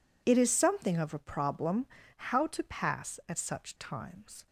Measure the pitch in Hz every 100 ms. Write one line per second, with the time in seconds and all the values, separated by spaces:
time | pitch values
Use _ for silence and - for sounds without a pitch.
0 | _ _ - 247 247 - 320 403 202 170
1 | 156 151 - - 143 139 156 208 262 -
2 | - _ - 254 320 - - - 160 131
3 | 101 - - 170 - 135 - - - -
4 | 69 190 - - _